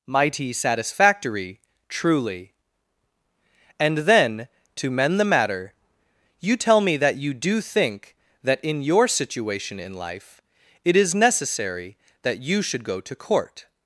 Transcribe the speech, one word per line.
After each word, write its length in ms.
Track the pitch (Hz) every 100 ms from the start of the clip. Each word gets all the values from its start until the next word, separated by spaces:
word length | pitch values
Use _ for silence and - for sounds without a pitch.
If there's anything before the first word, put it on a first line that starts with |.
| -
Mighty 460 | 135 147 143 131
satisfactory, 1040 | 120 131 117 113 - 202 202 135 104 92 95 _ _ _
truly! 640 | - 170 156 113 92 92 _ _ _ _ _ _ _ _ _ _ _ _ -
And 200 | 151 156
then, 480 | 156 226 127 107 123 _ _
to 160 | - 139
mend 280 | 127 139 190
the 60 |
matter, 480 | 208 156 107 95 92 _ _ _ _ _ _ _
you 180 | 180 240
tell 240 | 226 220
me 160 | 196 147
that 200 | 139 127
you 160 | 147
do 280 | 127 139 220
think 540 | - 214 143 101 - _ _ _
that 200 | 123 131
in 180 | 156 151
your 260 | 139 185 240
situation 720 | - 135 127 107 101 - 98
in 140 | 90
life 480 | 95 87 92 - - _ _ _ _
it 120 | 175
is 180 | 180 190
necessary 840 | 196 233 233 135 - 101 90 90 _ _ _
that 160 | 127 104
you 220 | 131 202
should 220 | - 123
go 160 | 110 95
to 140 | -
court. 500 | 131 - 196 - - - _